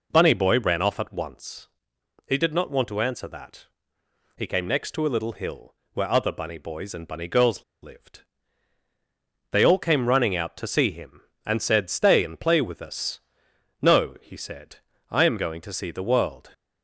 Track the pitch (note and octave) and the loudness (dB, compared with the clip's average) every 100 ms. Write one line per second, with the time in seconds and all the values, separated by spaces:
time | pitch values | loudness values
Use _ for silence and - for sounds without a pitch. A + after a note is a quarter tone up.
0 | _ D#3 F3 G#2 F#2+ A#2 G2 E2+ G2+ - | _ 4 6 4 4 4 2 2 0 0
1 | G#2+ F#2 D#2 A#1+ - - - _ _ _ | -6 -6 -8 -10 -18 -18 -20 _ _ _
2 | _ _ _ C#3 D#3+ D#3 F#3 C3+ A#2+ G#2 | _ _ _ -2 0 -2 -2 -2 -2 -2
3 | A#2+ B2 E2 D2+ - - - _ _ _ | -4 -4 -10 -12 -16 -20 -20 _ _ _
4 | _ _ _ - G#2 F#2 F2+ C#3 - - | _ _ _ -10 -4 -2 0 -4 -4 -2
5 | D#3 A#2+ A2+ - F#2 C#2 A#1 _ _ - | 0 0 -4 -4 -6 -6 -16 _ _ -4
6 | F#2+ B2 G#2 E2+ E2 E2 E2+ D#2 G2+ E2+ | 2 2 2 -4 -8 -8 -8 -8 -8 -10
7 | E2 D#2+ F2 B2 B2 G#2 _ _ D2+ - | -8 -8 0 4 4 2 _ _ -18 -18
8 | _ - _ _ _ _ _ _ _ _ | _ -20 _ _ _ _ _ _ _ _
9 | _ _ _ _ _ G#2 B2 F#3 - D3 | _ _ _ _ _ 4 4 4 2 2
10 | A#2+ C3 A#2 F2+ E2 - A2+ - A#2+ E2 | 4 2 2 0 -4 -6 -2 0 0 -2
11 | C#2+ - _ _ - A2 - A2 G2 - | -16 -18 _ _ -4 -4 2 0 0 0
12 | G3+ C#3+ E2+ E2 E3 E3 A2+ E2+ D#2 - | 4 4 2 -4 0 0 0 -6 -10 -8
13 | - - _ _ _ _ _ _ D#3+ C#3+ | -8 -10 _ _ _ _ _ _ 4 4
14 | D2 C2 - F#2 - D2 D2 - _ _ | 2 -8 -16 -14 -12 -14 -14 -20 _ _
15 | _ B2 E3 G#2+ F2 E2 G#2 F#2 F2+ E2 | _ 0 2 2 -4 -4 -8 -8 -6 -6
16 | G2 B2 F2 C2 - _ _ _ | 0 2 0 -4 -20 _ _ _